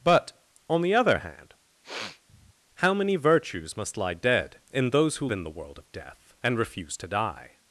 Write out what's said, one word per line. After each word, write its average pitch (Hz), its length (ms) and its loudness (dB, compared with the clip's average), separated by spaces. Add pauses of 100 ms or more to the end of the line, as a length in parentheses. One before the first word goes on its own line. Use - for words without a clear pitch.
But, 175 300 4 (360)
on 170 120 2
the 180 140 2
other 202 240 4
hand, - 340 -14 (1200)
how 185 160 2
many 196 240 0
virtues 139 600 2
must 104 200 -8
lie 90 180 -2
dead 120 420 0 (160)
in 127 180 2
those 151 260 4
who 143 140 -4
in 98 120 -2
the 80 120 -10
world 73 220 -12
of - 140 -20
death, - 420 -16 (100)
and 123 140 2
refuse 101 400 -4
to - 100 -12
die! 101 440 -4 (200)